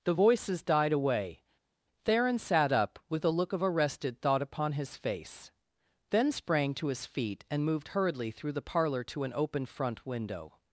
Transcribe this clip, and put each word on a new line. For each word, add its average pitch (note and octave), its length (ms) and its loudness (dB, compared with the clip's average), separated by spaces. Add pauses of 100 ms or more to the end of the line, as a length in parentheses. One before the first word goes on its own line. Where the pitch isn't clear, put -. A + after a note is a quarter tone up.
The F3 120 0
voices G3 500 2
died D3+ 300 2
away. B2 500 0 (600)
Theron A#3+ 340 2
sat D#3 320 2
up, A2+ 380 2
with D#3 160 -4
a E3+ 60 4
look F3 240 0
of F3 80 -2
arrested D3+ 580 0
thought C3+ 220 2
upon D3+ 320 -4
his C#3 240 -6
face, - 540 -6 (580)
then C4 220 4
sprang D3 460 0
to D#3+ 120 -4
his C3 180 -4
feet A2 460 -4
and D3 120 0
moved D#3 260 -2
hurriedly D3+ 420 -2
through D3 220 -8
the C#3 160 -6
parlor D3 340 0
to C#3 220 -6
an B2 100 -4
open C#3+ 320 -2
front B2 400 -4
window. G2+ 540 -6 (120)